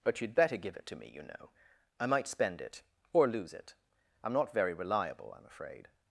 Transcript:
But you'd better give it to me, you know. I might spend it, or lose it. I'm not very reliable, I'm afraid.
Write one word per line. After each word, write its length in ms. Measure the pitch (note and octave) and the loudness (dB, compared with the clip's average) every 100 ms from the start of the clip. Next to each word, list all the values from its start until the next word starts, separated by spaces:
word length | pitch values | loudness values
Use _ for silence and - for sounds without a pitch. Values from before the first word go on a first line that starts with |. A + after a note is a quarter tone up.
But 180 | - A#2 | 0 0
you'd 140 | A2+ | 0
better 220 | A#2+ E3 A2+ | 4 4 2
give 180 | F#2 | -6
it 100 | - - | -8 -12
to 80 | |
me, 160 | D2+ A1 | -12 -12
you 100 | C2 | -14
know. 260 | D2+ - - _ - _ _ _ | -14 -14 -18 _ -20 _ _ _
I 60 | |
might 220 | B2 C#3 - | 2 2 0
spend 340 | - G#2 E2+ | 0 0 0
it, 200 | B1+ - _ _ _ | -10 -12 _ _ _
or 140 | E3+ C3+ | 6 6
lose 260 | A2+ E2 | 2 -4
it. 220 | - - - _ _ _ _ | -12 -16 -20 _ _ _ _
I'm 100 | A2 | -2
not 200 | C3 C#3+ | 0 2
very 200 | A2 F#2 | 2 2
reliable, 600 | F2 F2+ G#2 F2 - G#1 - | 0 0 2 0 -6 -14 -16
I'm 80 | |
afraid. 420 | - - C#2+ A#1+ G1+ _ _ | -18 -14 -12 -12 -18 _ _